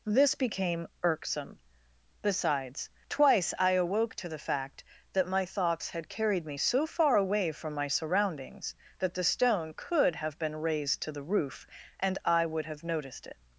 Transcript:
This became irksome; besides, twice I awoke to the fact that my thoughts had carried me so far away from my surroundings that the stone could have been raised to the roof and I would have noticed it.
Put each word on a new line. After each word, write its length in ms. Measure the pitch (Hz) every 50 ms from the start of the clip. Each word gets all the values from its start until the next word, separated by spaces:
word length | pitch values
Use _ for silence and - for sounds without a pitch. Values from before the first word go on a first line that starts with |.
| _
This 260 | 214 208 247 285 262 -
became 540 | - 269 226 - - 190 175 170 170 170 - _ _ -
irksome; 560 | 175 160 - - - - 151 143 - 113 - _ - _ _ _ _ _ _ _ _ _ _ -
besides, 680 | 208 185 - - 165 147 139 135 127 139 - - - _ _ _
twice 460 | _ - - 294 277 254 196 180 - - -
I 140 | 185 185 185
awoke 420 | 185 180 170 190 214 226 220 -
to 140 | - - 165
the 100 | 160 147
fact 440 | - - 151 135 135 139 _ - - - - - _ _ -
that 140 | 190 175
my 180 | 175 190 190 190
thoughts 460 | 180 - 202 185 170 170 165 - -
had 180 | - 165 165 -
carried 340 | - - 220 214 202 175 160
me 140 | 151 143
so 300 | - - - - 262 311
far 320 | 320 - - 320 294 254
away 360 | 208 196 185 202 214 190 160
from 220 | 147 - - 156 151
my 140 | 143 143
surroundings 880 | 139 - - 160 156 175 196 208 196 165 139 131 131 131 139 - - - _ - - - _
that 140 | 185 175 -
the 100 | 185 175
stone 500 | - - - 247 247 220 180 160 160 156
could 400 | - - - 349 320 240 180 160
have 200 | - 156 156 151
been 200 | _ 160 151 151
raised 440 | 156 156 165 156 151 143 135 - - -
to 100 | 143 143
the 100 | 143 139
roof 420 | 156 202 196 147 135 - - - - - - - - -
and 220 | - - 196 190 - -
I 200 | 175 170 170 165
would 200 | 160 160 160 151
have 180 | 160 156 151 170
noticed 420 | 170 165 156 135 131 - - -
it. 120 | - - _ _ _ _